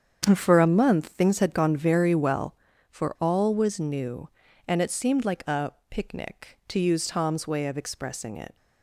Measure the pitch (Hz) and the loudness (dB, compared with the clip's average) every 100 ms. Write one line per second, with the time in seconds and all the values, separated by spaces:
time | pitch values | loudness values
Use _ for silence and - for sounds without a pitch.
0 | _ _ - 190 - 170 165 180 269 175 | _ _ 2 4 6 6 6 4 4 2
1 | - - 185 196 185 170 156 147 165 170 | 0 0 0 2 0 0 0 2 2 2
2 | 175 170 143 135 - _ _ _ _ - | 2 2 0 -2 -6 _ _ _ _ -8
3 | 151 - 165 185 208 214 214 202 151 143 | -8 -4 -2 0 0 0 -2 -2 -6 -4
4 | 123 120 151 _ _ _ - 175 180 - | -6 -8 -14 _ _ _ -4 -2 0 -2
5 | 247 277 220 180 - 147 147 _ _ - | 0 0 -2 -4 -4 -4 -4 _ _ -10
6 | - - - - - _ - 202 175 165 | -8 -10 -12 -14 -20 _ -6 -2 0 0
7 | - 175 160 160 - 151 143 139 - - | -2 -2 -2 -4 -4 -4 -4 -6 -10 -10
8 | 131 - 117 98 - _ _ _ | -10 -10 -12 -12 -14 _ _ _